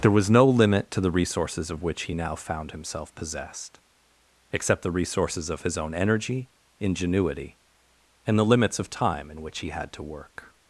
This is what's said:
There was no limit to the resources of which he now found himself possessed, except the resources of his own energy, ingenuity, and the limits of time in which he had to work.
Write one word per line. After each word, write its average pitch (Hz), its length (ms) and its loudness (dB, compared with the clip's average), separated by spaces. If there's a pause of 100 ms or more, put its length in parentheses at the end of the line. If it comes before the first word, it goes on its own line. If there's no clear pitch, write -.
There 110 80 6
was 104 220 4
no 123 160 10
limit 107 440 4
to 98 100 -2
the 90 100 2
resources 85 580 -2
of 78 120 -8
which 82 220 -4
he 87 100 -8
now 82 240 -4
found 80 340 -8
himself 78 460 -12
possessed, - 640 -12 (720)
except - 320 0
the 90 80 0
resources 85 580 -2
of 80 140 -6
his 87 120 -2
own 80 200 -6
energy, 110 540 -2 (300)
ingenuity, 87 800 -2 (680)
and 110 140 2
the 107 80 4
limits 117 320 4
of - 140 -6
time 76 400 -4
in 78 100 -14
which 78 180 -10
he 82 120 -8
had 76 240 -10
to - 80 -14
work. - 520 -14 (160)